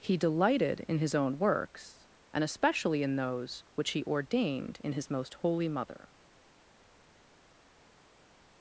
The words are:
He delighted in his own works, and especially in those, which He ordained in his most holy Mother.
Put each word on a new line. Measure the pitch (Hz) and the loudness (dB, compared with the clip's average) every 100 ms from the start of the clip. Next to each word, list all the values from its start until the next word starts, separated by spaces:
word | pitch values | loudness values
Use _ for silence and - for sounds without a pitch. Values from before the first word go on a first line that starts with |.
He | - 180 | 2 4
delighted | 165 160 202 277 143 - - | 4 4 4 4 2 0 -2
in | 160 | 0
his | 151 | 2
own | 151 135 139 | 2 0 2
works, | 202 160 - - - - - - - | 2 2 -2 -12 -20 -20 -20 -20 -6
and | - | -2
especially | 156 - 294 - 180 151 | -2 2 2 2 0 2
in | 139 135 | 0 0
those, | 131 127 120 - - | -2 -4 -6 -10 -8
which | - 147 | -4 -2
He | 160 | -2
ordained | - 147 139 247 190 131 - - | 0 -2 0 0 0 -2 -6 -6
in | 147 | -4
his | 147 - | -4 -4
most | 135 131 | -4 -4
holy | - 170 170 165 | -2 0 0 0
Mother. | 147 113 - - - - - - - - - - - - - - - - - - - - - - - - - - - | -2 -6 -10 -20 -20 -20 -20 -20 -20 -20 -20 -20 -20 -20 -20 -20 -20 -20 -20 -20 -20 -20 -20 -20 -20 -20 -20 -20 -20